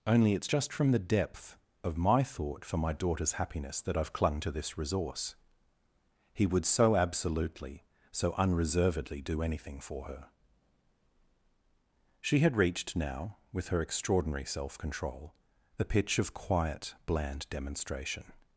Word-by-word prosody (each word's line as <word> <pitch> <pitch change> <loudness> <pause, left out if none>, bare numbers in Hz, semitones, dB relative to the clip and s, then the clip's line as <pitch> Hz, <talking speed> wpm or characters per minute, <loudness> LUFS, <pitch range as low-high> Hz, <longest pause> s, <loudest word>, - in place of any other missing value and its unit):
Only 110 -1 +7
it's 95 - -2
just 145 -3 +1
from 140 -3 +4
the 120 - +5
depth 95 -1 -1 0.3
of 85 -2 -3
my 105 +10 +6
thought 75 - -6
for - - -3
my 80 0 0
daughter's 80 0 +1
happiness 80 -5 -4
that 95 -3 -3
I've 80 +1 -1
clung 75 -5 +2
to - - -2
this - - -5
resource. 80 +3 -2 1.0
He 100 - +3
would 90 -2 +2
so 110 +4 +7
absolutely, 85 -3 -1 0.3
so 85 -1 +1
unreservedly 90 -4 +2
do 80 +3 -3
anything 75 -4 -5
for - - -9
her." - - -12 1.9
She 145 - +4
had 165 -6 +5
reached 90 -2 +2
now, 80 +6 -4
with 90 0 -5
her 85 -2 +2
extraordinary 80 -4 0
self 70 0 -5
control, - - -7 0.4
the - - 0
pitch - - +2
of - - 0
quiet 80 -4 -1
bland 75 -3 -2
demonstration. 70 -1 -5
85 Hz, 140 wpm, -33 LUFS, 75-95 Hz, 1.9 s, Only